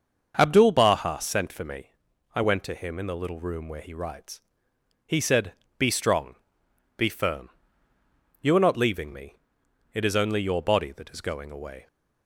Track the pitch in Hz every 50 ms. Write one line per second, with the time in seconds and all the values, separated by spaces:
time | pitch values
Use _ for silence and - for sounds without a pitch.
0 | _ _ _ _ _ _ - - 147 151 156 202 226 226 165 131 113 107 98 -
1 | - 85 78 - - - - 104 92 - - - 90 73 69 67 - _ _ _
2 | _ _ _ _ _ _ _ 117 110 107 98 95 - - 85 - - 87 82 90
3 | 101 95 87 85 90 87 85 80 85 87 85 82 80 80 78 76 - 85 80 80
4 | 87 82 71 - _ - - - _ _ _ _ _ _ _ _ _ _ _ _
5 | _ _ 160 156 - - 135 117 104 92 - _ _ _ _ _ 131 123 - -
6 | - 113 98 80 69 62 64 _ _ _ _ _ _ _ _ _ _ _ _ -
7 | 117 107 - - 104 90 78 69 64 - _ _ _ _ _ _ _ _ _ _
8 | _ _ _ _ _ _ _ _ - 135 165 190 190 175 - 117 123 120 95 87
9 | 78 73 69 67 69 69 _ _ _ _ _ _ _ _ _ _ _ _ _ 110
10 | 104 107 95 104 104 107 107 104 98 95 90 87 78 - 107 101 82 69 69 -
11 | - - - 82 - 90 78 71 73 73 73 71 73 73 67 65 - _ _ _
12 | _ _ _ _ _